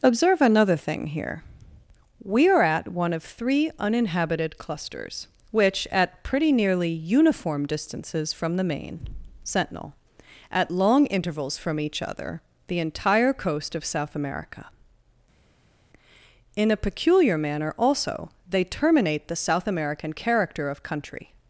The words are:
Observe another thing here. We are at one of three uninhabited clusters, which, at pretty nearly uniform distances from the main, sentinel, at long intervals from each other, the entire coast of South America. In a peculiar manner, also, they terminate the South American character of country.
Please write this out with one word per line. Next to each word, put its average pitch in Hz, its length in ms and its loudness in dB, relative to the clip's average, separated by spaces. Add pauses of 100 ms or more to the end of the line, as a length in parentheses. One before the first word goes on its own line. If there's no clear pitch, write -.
Observe 311 380 4
another 214 340 6
thing - 320 -6
here. 156 360 -8 (800)
We 233 260 4
are 349 140 6
at 160 280 0
one 175 220 -2
of 165 100 -6
three 277 540 -2
uninhabited 170 800 -2
clusters, - 680 -12 (240)
which, 196 400 2
at - 320 0
pretty 294 300 2
nearly 185 360 2
uniform 165 800 2
distances 151 640 -6
from 165 240 -4
the 185 80 0
main, 165 460 -6 (340)
sentinel, - 520 -6 (580)
at - 180 -2
long 214 360 4
intervals 156 500 -4
from 156 240 -2
each 151 200 -4
other, - 400 -8 (280)
the 175 100 -2
entire 208 540 2
coast 151 420 -4
of 156 100 -6
South 147 300 -6
America. - 520 -8 (1900)
In 214 160 2
a 214 60 4
peculiar 269 640 2
manner, 151 400 -2
also, - 500 0 (180)
they 185 180 0
terminate 226 640 2
the 170 60 -4
South 175 320 -2
American 156 460 -4
character 190 560 -2
of 139 140 -8
country. - 480 -10 (180)